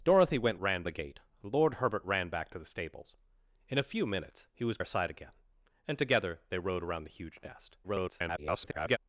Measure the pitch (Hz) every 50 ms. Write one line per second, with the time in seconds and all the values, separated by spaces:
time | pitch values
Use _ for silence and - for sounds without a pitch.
0 | - 165 185 190 180 - 156 127 110 117 101 90 92 98 95 90 85 87 80 -
1 | 73 71 69 - - _ _ _ - 101 117 147 156 156 120 - 127 120 104 101
2 | - 92 98 95 90 85 82 82 78 - - 90 82 - - - 85 78 - -
3 | - - - _ _ _ _ _ _ _ _ _ _ _ 131 139 135 - - 226
4 | 190 110 98 92 76 - - - - _ _ _ 120 117 110 - 90 - - 101
5 | 90 80 - - - - - _ _ _ _ _ _ _ _ _ _ - 147 139
6 | 147 123 131 110 - 90 82 - _ _ 92 92 87 95 90 90 85 85 85 82
7 | 78 78 - - 87 80 - - - - - - - - - _ _ 90 101 95
8 | 92 90 - - 87 85 85 80 73 78 87 - - - - 78 78 - 123 -
9 | _